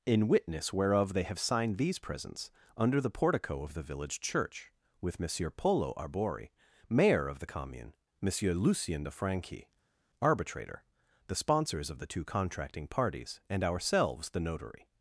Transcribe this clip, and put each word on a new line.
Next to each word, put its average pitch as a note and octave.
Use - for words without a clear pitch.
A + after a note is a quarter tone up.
"In G#2+
witness E2+
whereof G2
they F#2
have F2+
signed A2+
these E3
presents -
under B2+
the B2+
portico F2+
of D2+
the E2
village C#2+
church, -
with F2
Monsieur E2
Polo B2
Arbori, D2
mayor A#2+
of C#2
the D#2+
commune, C2
Monsieur F#2+
Lucien F2+
de D2
Franchi, -
arbitrator, -
the F#2
sponsors D3+
of C#2+
the D2
two E2
contracting E2
parties, F#2
and F#2+
ourselves F2
the F2+
Notary. D#2+